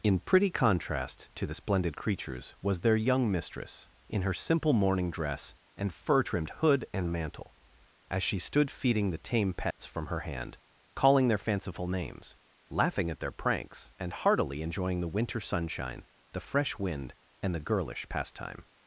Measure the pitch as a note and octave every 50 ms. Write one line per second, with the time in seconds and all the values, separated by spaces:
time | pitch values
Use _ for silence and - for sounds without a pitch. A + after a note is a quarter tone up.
0 | - G#2+ G2 F2+ - - - F#3 G3+ F#3+ - - C3+ A2+ G2 E2+ - - D2 C2+
1 | C2 - - - - - - - G2+ D2 D2+ - - - G2+ F#2+ F2 E2+ D#2 -
2 | - A2 G2+ - - - C2 B1 - - - _ - G2+ G2 F2+ F#2 A2+ A2 A2
3 | A2 B2 B2+ C3 B2+ A2 F#2+ F2 - - - - - - - - - - _ _
4 | _ - - G#2 F#2 F#2+ F#2 - - - E3 E3 - D#3 C3+ G#2+ G2 F#2+ F#2+ F#2+
5 | F2+ F2 D#2+ E2 D#2 D2 C#2 - - - - - _ _ _ - G2+ G2 - -
6 | - - D3 C3+ B2+ - - F2+ D#2+ - - - - D#3 C#3 C3+ - - - F#2+
7 | F2+ E2+ E2+ E2+ E2 D#2 - - - - _ _ _ _ _ _ - _ _ _
8 | _ _ - G2 - - G#2 F#2 - - - D3 D3 C#3 - - - B2+ A2 G#2+
9 | G2+ G2 E2 - - - B2 A#2 G#2 F#2+ F2+ - - E2+ - - - - - E2
10 | D2+ D2 E2+ D#2+ - D#2+ C#2+ B1+ A#1+ G#1+ G#1 - _ _ _ _ _ _ _ -
11 | - C3+ C#3 C#3 C3 B2 A2 G2+ - - G#2 G2 - G2 E2+ - F2+ F2+ F#2 F#2
12 | D#2+ A#1+ - - - - - _ _ _ _ _ _ _ D#2 F2 A#2 F3 - -
13 | F2 E2+ D#2+ - D#2 C#2 - - - B2 A2+ D2 - - - - - - - _
14 | F#2 F2 - - - F#3+ G#3+ D3+ F#2 C#2 C#2 D2 D#2 E2 E2+ F#2+ F#2 F#2 F2+ F2+
15 | F2 E2+ D#2+ G#2 A#2 - - A2+ - - G#2 F2 E2 D#2+ - - C2+ B1+ A#1 G#1
16 | - _ _ _ _ _ - - - - - C#3 C#3+ - - - G2 F#2 D#2 C#2+
17 | C#2 - - _ _ _ _ _ - F#2+ F2 D#2+ D2+ - A2 G2 E2 B1 A1+ -
18 | - - - D#2 C#2 - - - G1+ G1+ G1+ G1+ - _ _ _ _